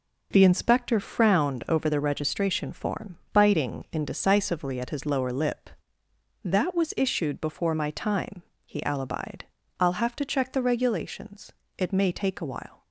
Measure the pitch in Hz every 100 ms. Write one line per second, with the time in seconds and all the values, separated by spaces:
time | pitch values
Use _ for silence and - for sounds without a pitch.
0 | _ _ _ 196 190 180 - 247 - 220
1 | - - 220 180 143 127 - 160 156 147
2 | 147 143 - - 196 - 135 - - -
3 | - 175 _ 208 208 180 127 78 - 160
4 | 147 160 196 202 - 160 139 127 123 139
5 | 147 139 127 127 156 - - - _ _
6 | _ _ _ _ 175 196 277 349 330 -
7 | 262 - 151 151 156 - 165 160 151 -
8 | 214 202 - - _ _ _ - - 143
9 | 131 - - - - _ _ _ 180 180
10 | 233 - 277 277 254 269 247 240 247 190
11 | 170 - - 196 - _ _ - 180 190
12 | 190 - 190 185 147 120 - - _